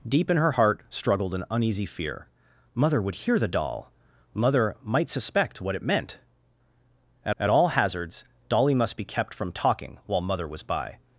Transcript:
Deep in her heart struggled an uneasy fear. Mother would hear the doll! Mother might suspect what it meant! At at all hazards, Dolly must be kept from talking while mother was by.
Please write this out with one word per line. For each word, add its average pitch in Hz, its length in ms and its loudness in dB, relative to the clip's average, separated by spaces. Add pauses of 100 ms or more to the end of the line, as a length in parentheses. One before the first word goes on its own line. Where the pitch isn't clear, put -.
Deep 143 220 2
in 175 80 4
her 151 160 2
heart 107 360 4
struggled 95 440 0
an 92 180 -2
uneasy 110 340 0
fear. 76 420 -6 (460)
Mother 139 280 2
would 95 140 -2
hear 240 220 0
the 120 100 2
doll! 73 440 -4 (420)
Mother 117 480 2
might 123 280 -2
suspect - 520 -2
what 95 140 -2
it - 80 -6
meant! - 360 -4 (1040)
At 104 140 -2
at 101 120 0
all 151 200 4
hazards, 92 560 -2 (220)
Dolly 131 280 2
must 120 220 0
be 101 80 -8
kept - 300 -4
from 90 160 -4
talking 95 560 -2
while 95 140 0
mother 90 260 -2
was 78 160 -8
by. 73 340 -6 (220)